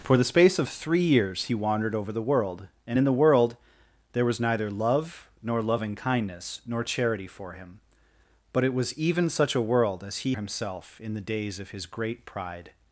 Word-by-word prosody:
For 130 - +5
the 125 - +4
space 175 +8 +7
of 155 -6 +1
three 170 +7 0
years 110 - +3
he - - -2
wandered 110 0 -1
over 110 -1 -3
the 115 +1 -4
world, 95 -8 0 0.2
and 120 +2 +1
in 130 - +5
the 135 - +4
world 125 -4 +5 0.6
there 120 0 +2
was 120 -1 0
neither 115 -3 0
love 125 +11 -1 0.2
nor 115 +1 -1
loving 110 -2 -2
kindness 105 -7 -3
nor 120 0 -4
charity 115 -5 -1
for 95 0 -13
him, 95 +2 -17 0.7
but 130 - +2
it 130 0 +2
was 125 +1 -2
even 170 +2 +1
such 150 -2 +1
a 125 - +3
world 115 -5 +1
as 100 -1 -6
he 130 -1 -1
himself 100 -4 -8
in 110 -1 -7
the 105 - -6
days 105 -2 -5
of 95 -1 -12
his 95 -4 -9
great 115 +4 -6
pride. 85 -3 -10
115 Hz, 200 wpm, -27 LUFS, 100-130 Hz, 0.7 s, space